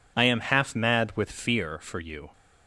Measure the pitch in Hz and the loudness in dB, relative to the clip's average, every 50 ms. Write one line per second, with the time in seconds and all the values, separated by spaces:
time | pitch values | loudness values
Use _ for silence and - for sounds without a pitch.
0 | _ _ _ 123 120 123 123 113 - - 135 139 139 - - 113 110 117 120 117 | _ _ _ 4 4 4 4 2 2 2 2 2 2 0 -2 0 2 4 4 4
1 | 113 107 - 110 104 - - - - 120 120 113 87 78 78 78 - - - 92 | 2 0 0 -4 -4 -4 -6 -6 -2 -2 0 0 -2 -4 -8 -10 -12 -10 -10 -8
2 | 82 80 78 76 71 76 _ _ _ _ _ _ _ | -8 -8 -12 -12 -14 -16 _ _ _ _ _ _ _